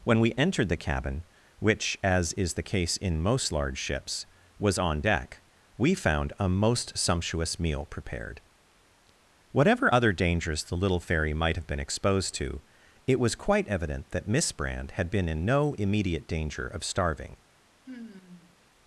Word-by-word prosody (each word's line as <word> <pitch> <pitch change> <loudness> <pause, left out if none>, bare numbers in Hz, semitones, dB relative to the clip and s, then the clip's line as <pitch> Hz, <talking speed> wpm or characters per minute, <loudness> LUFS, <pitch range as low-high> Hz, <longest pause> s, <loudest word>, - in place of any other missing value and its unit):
When 115 -2 +5
we 115 0 +4
entered 140 - +2
the 85 - +1
cabin, 65 +5 -5 0.3
which, - - +2
as 90 -3 +3
is 90 -6 -2
the 85 - -4
case 85 +1 0
in 85 -5 -2
most 120 +9 +2
large 70 -4 -2
ships, - - -4 0.3
was 100 -1 +2
on 80 -5 0
deck, - - 0 0.4
we 140 - +4
found 75 - 0
a 100 - +1
most 110 +6 +1
sumptuous 90 0 0
meal 75 -3 -2
prepared. - - -11 1.1
Whatever - - +5
other 120 -3 +6
dangers 85 -3 0
the 90 - -6
little 90 -2 +1
fairy 80 -3 0
might 80 +3 +1
have 80 -2 -8
been 70 - -5
exposed 95 +5 0
to, - - -5 0.5
it 130 -1 +3
was 115 -2 +3
quite 205 -1 +1
evident 85 -8 -4
that - - -5
Miss - - +3
Brand 65 0 -6
had 85 - -3
been 95 -5 0
in 80 +2 -3
no 140 +4 +3
immediate 100 -5 -1
danger 80 -3 -5
of - - -9
starving. - - -2
90 Hz, 160 wpm, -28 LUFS, 80-105 Hz, 1.1 s, other